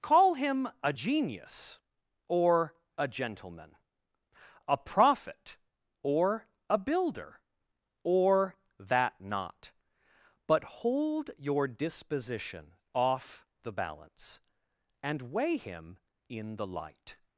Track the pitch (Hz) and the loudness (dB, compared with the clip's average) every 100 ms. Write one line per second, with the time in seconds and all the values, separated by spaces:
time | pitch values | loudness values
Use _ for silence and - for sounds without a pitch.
0 | - 311 381 285 277 269 262 _ 143 135 | 6 6 6 4 0 0 -4 _ -2 -2
1 | 147 311 208 95 - - - - _ _ | -2 0 -2 -6 -12 -14 -14 -16 _ _
2 | _ _ _ 175 175 170 160 _ _ - | _ _ _ 4 6 4 2 _ _ -4
3 | 143 131 123 104 95 82 78 _ _ _ | -4 -2 -6 -6 -12 -14 -18 _ _ _
4 | _ _ _ - - - - 143 - - | _ _ _ -20 -20 -16 -2 -2 0 6
5 | 262 277 - - - - _ _ _ _ | 6 6 -6 -16 -20 -20 _ _ _ _
6 | 139 147 185 220 _ _ _ 202 190 349 | 0 2 2 0 _ _ _ -2 2 0
7 | 359 107 73 - _ _ _ _ _ _ | 0 -4 -12 -18 _ _ _ _ _ _
8 | 170 185 190 190 190 - _ _ 95 123 | 0 4 6 4 2 -6 _ _ 2 2
9 | 127 _ 98 101 90 _ - _ _ _ | 2 _ -6 -4 -4 _ -20 _ _ _
10 | _ _ _ _ - 156 - - 233 269 | _ _ _ _ 2 2 2 -4 -2 0
11 | 302 311 285 - 139 143 139 117 160 - | 0 -2 -6 -8 -2 0 0 -2 -6 -6
12 | - 147 117 113 - 87 73 _ _ 127 | -6 -6 -4 -8 -8 -14 -18 _ _ 0
13 | 127 131 - - _ _ 120 104 85 76 | 2 0 -6 -20 _ _ -10 -6 -6 -8
14 | 76 - - - _ _ _ _ _ _ | -18 -18 -16 -18 _ _ _ _ _ _
15 | 139 151 123 175 311 320 113 85 82 92 | -6 -6 -6 -4 -2 -4 -6 -12 -14 -20
16 | _ _ _ 113 110 107 98 90 78 _ | _ _ _ -10 -8 -8 -6 -6 -10 _
17 | - - _ | -20 -20 _